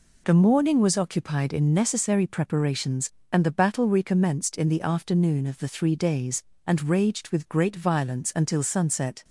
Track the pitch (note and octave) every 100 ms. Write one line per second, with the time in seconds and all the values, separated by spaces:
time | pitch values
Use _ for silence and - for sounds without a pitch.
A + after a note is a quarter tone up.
0 | _ _ - E3+ G3 C#4 D4 C#4+ G3+ G3
1 | F3 E3+ - D3 C#3 D3+ D3 D#3+ A#3+ A#3+
2 | - G3+ F#3+ - D3+ D3+ D3 C3+ C#3 C3
3 | C3 - _ F3+ E3 D3+ F#3+ A#3 A#3 G3
4 | F#3+ F3+ F#3 D3 - - D#3 D#3+ - E3+
5 | - F3 E3+ D3 C3+ C3+ C#3+ - E3 D#3
6 | F3 C#3+ B2+ A#2+ - - - E3+ D3 F3+
7 | G#3 - - E3 D#3 D#3 F3+ G3 F3 D#3+
8 | C3 B2+ - - D#3 D#3 C3+ G3 D#3+ -
9 | C3 - _